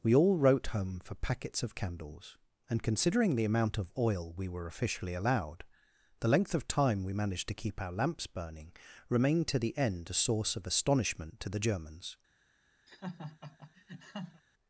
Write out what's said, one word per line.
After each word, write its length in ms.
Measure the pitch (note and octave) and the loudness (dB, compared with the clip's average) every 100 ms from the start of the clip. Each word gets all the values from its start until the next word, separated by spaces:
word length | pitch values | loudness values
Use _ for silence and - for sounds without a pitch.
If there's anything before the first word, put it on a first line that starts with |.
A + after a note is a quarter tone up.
We 120 | A2+ | 6
all 220 | B2 F#3 F3+ | 6 6 6
wrote 300 | C3+ C3+ - | 6 6 2
home 320 | G#2+ F#2+ F2+ | -2 -4 -6
for 140 | - | -10
packets 480 | - - B2+ - - | -6 -2 -2 -4 -4
of 140 | A#2 | -6
candles, 640 | - F#2+ E2+ D2+ D2 - - _ _ _ | -4 -6 -4 -10 -12 -16 -20 _ _ _
and 140 | A#2 | 0
considering 540 | - A2 E3+ A3+ G#3+ | 2 2 2 4 2
the 100 | B2 | 2
amount 320 | G#2+ A2+ A2 - | 2 2 2 0
of 160 | F2+ | -4
oil 380 | - A#2 F#2+ E2+ | 0 2 2 -4
we 140 | E2+ F#2+ | -6 -4
were 180 | F2 | -4
officially 480 | E2+ - A2+ - F#2 | -8 -4 -4 -2 -4
allowed, 500 | F2+ G#2+ B2+ D2+ C#2+ - _ _ _ _ _ | 0 2 2 0 -10 -18 _ _ _ _ _
the 60 | A2 | 4
length 280 | D3 G3+ | 4 4
of 120 | E3 - | -2 0
time 360 | - C3+ G2+ | 2 4 2
we 100 | F#2+ | -2
managed 340 | G2 G#2 F2+ - | -2 -2 -2 -6
to 40 | |
keep 260 | G2+ G#2+ - | -4 -6 -4
our 120 | F#2 | -6
lamps 340 | F#2 C#3 D3+ | -2 -2 -2
burning 500 | - F#2+ E2 D#2 D#2 - - - - | -8 -8 -8 -10 -16 -20 -20 -20 0
remained 380 | B2 C3+ E3 D#3+ | 2 4 2 2
to 100 | C3 | 0
the 180 | A2+ D3 | 0 0
end 320 | B2+ F2+ E2+ | 0 0 -4
a 40 | |
source 420 | - - A2 G#2+ | -2 0 0 -2
of 100 | A2 | -4
astonishment 760 | F2+ - - C#3 G#2 - D#2 - | -2 0 2 2 2 -4 -10 -10
to 80 | G#2 | -6
the 100 | G2+ | -2
Germans. 580 | A2+ F#2+ D#2 D#2+ - - _ _ _ _ _ _ _ - F#3 - D3+ - D3+ - D3+ _ _ F3+ - G#3 F3+ - _ _ | -2 -2 -6 -14 -16 -16 _ _ _ _ _ _ _ -12 -12 -10 -14 -12 -18 -16 -20 _ _ -18 -14 -12 -12 -16 _ _